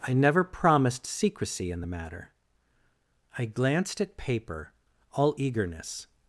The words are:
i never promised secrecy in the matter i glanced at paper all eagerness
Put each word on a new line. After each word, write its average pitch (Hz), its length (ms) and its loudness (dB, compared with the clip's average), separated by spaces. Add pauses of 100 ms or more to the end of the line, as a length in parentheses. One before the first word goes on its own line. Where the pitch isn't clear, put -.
i 127 60 0
never 147 300 6
promised 143 640 2
secrecy - 640 -4
in 87 100 -6
the 85 60 -6
matter 85 460 -8 (1040)
i 123 80 -2
glanced 135 540 0
at - 180 -4
paper 85 560 -6 (400)
all 147 240 2
eagerness 113 720 -4 (220)